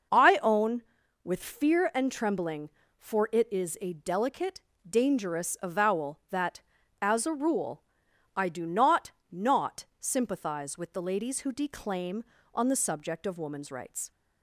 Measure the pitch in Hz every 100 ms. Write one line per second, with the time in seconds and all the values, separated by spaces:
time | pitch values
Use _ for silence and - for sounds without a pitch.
0 | _ 214 294 381 226 214 220 240 _ _
1 | _ _ - 180 - - 294 339 370 254
2 | 262 - 214 196 165 151 151 _ _ _
3 | - 220 214 226 226 190 175 - 185 160
4 | - 180 247 - 370 - _ _ 170 220
5 | 269 269 196 165 175 - 190 170 214 175
6 | 143 156 _ 185 175 - _ _ _ _
7 | 202 226 320 302 311 247 143 160 _ _
8 | _ _ _ - 190 165 165 185 269 339
9 | - _ _ 175 226 254 143 - - _
10 | - 269 240 190 160 147 143 - 170 190
11 | 175 196 233 269 277 247 294 - 214 185
12 | 180 208 - _ _ - 247 269 - 151
13 | 156 165 202 175 151 143 143 131 - -
14 | - _ _ _